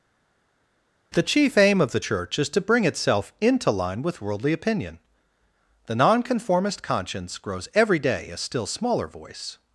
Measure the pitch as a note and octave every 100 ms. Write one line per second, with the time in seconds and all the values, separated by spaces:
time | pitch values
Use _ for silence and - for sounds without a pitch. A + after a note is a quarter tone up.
0 | _ _ _ _ _ _ _ _ _ _
1 | _ - - D4 C#4+ G#3+ G3+ G3 C3+ A2+
2 | - G2 F2 - C#3+ G3+ F#3 A#3+ F3+ -
3 | - G#2 - _ A3 C4 - G2+ F2+ G2
4 | E3 - G#2 G2+ C3+ D#3+ A3+ G#3+ F2+ E2
5 | _ _ _ _ _ _ _ _ - A2+
6 | D3+ A#3 A#3+ A#3+ - F3+ G3+ - - A#2
7 | F#2 G2+ F2+ - G#2 F#2 - G3+ A3 E3
8 | C3+ F#2+ E2 E2+ - C3 G2 - A#3+ G3+
9 | D#2+ D#2+ D#2 - - - _